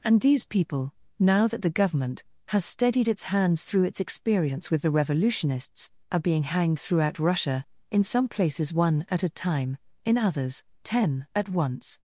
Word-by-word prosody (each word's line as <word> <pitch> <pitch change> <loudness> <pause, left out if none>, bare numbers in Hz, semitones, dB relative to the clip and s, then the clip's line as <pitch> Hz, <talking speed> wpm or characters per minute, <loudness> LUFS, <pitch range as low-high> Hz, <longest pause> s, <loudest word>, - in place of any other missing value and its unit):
And 220 -1 +5
these 275 -2 +4
people, 140 -8 -2 0.3
now 195 +3 +5
that 230 0 -6
the 175 - +1
Government 155 -8 -1 0.2
has 200 -3 +3
steadied 245 -1 +2
its 220 -3 0
hands 185 -4 +2
through 190 -2 +1
its 180 - -1
experience 185 -7 0
with 160 -3 0
the 160 - +1
revolutionists, 150 - 0 0.2
are 175 - +1
being 160 -2 0
hanged 165 +1 0
throughout 155 +1 0
Russia, 155 -5 0 0.3
in 205 -1 +3
some 245 +6 +4
places 165 - -1
one 165 -2 +1
at 180 -1 -1
a 180 - +1
time, 140 -6 -3 0.3
in 230 +1 +2
others, 150 - -1 0.2
ten 155 - -1
at 205 -1 0
once. 160 -9 -3
175 Hz, 165 wpm, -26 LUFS, 150-205 Hz, 0.3 s, And